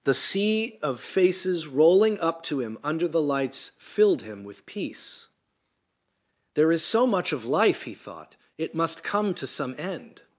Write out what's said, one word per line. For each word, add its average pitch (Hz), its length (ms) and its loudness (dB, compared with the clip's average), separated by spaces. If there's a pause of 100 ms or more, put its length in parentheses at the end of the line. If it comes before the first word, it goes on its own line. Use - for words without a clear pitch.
The 135 120 2
sea 214 680 0
of 131 200 -4
faces 180 640 0
rolling 185 520 6
up 165 240 -2
to 139 180 -2
him 113 200 -6
under 160 240 -2
the 160 160 0
lights 139 560 -2
filled 196 440 2
him 101 240 -12
with 101 200 -16
peace. - 640 -10 (1300)
"There 160 180 4
is 160 100 2
so 240 240 2
much 185 280 0
of 117 100 -6
life," 175 380 2
he 113 120 -12
thought, 82 440 -16 (180)
"it 160 180 -6
must 160 300 -2
come 208 300 -2
to - 120 -6
some 131 320 -4
end." 160 440 -10 (160)